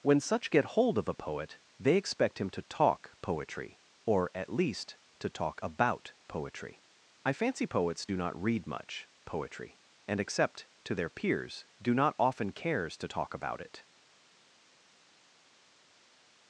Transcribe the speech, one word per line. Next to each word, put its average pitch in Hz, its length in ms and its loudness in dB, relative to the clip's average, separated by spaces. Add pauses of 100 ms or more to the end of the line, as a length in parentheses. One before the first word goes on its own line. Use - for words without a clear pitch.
When 143 160 8
such 220 300 0
get 143 160 6
hold 226 320 4
of 95 100 2
a 87 60 0
poet, 76 460 -6 (200)
they 131 160 6
expect - 460 0
him 98 100 0
to - 120 -8
talk - 580 2
poetry, - 580 -4 (240)
or, 95 300 4
at - 180 -6
least, 123 460 -2 (220)
to 101 100 -4
talk - 320 -4
about 95 520 0 (160)
poetry! - 540 -8 (420)
I 135 80 2
fancy 233 340 -2
poets 87 400 0
do 95 140 -2
not 87 220 -2
read 110 260 0
much - 420 -8 (160)
poetry, - 560 -8 (260)
and 101 140 0
except - 480 0 (160)
to 117 100 -4
their 87 140 0
peers - 580 -4 (160)
do 120 120 2
not 139 260 4
often 117 320 2
cares 107 460 -4
to 87 100 -6
talk - 280 -4
about 69 260 -6
it. - 240 -16 (2750)